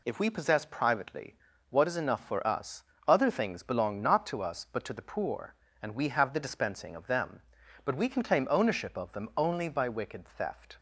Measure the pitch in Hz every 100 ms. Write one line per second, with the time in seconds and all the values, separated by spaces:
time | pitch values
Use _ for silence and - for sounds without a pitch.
0 | - 113 214 214 151 151 - - 120 113
1 | - - - - _ _ _ 127 160 170
2 | 143 113 - 104 110 104 - - _ _
3 | - 185 254 - 104 87 - 117 107 101
4 | 120 208 - 117 90 85 - 127 - 104
5 | - - 185 - - _ _ _ 107 107
6 | 147 143 135 151 - - 110 95 85 85
7 | 87 127 90 - _ - - - - 131
8 | 247 262 226 165 131 165 226 165 98 -
9 | 92 104 107 - 160 175 170 139 123 110
10 | 101 101 - - 87 - - -